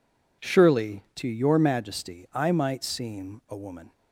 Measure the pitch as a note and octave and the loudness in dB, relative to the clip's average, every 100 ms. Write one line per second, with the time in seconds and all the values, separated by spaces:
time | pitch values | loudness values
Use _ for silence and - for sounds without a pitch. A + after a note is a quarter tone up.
0 | _ _ _ _ - F#3+ F3 B2+ G#2+ G2 | _ _ _ _ 2 6 8 6 -2 -12
1 | _ - C3 A2 C3+ D#3+ D3+ B2 G#2 F#2 | _ -10 -8 0 2 4 4 0 -6 -12
2 | - F2 - B2 D#3+ E3+ C3+ C3+ - - | -12 -16 -10 -4 0 0 0 -4 -8 -8
3 | A#2+ G#2 F#2+ G#2 _ G2+ G2+ E2+ E2+ _ | -8 -10 -12 -14 _ -14 -12 -14 -18 _
4 | _ | _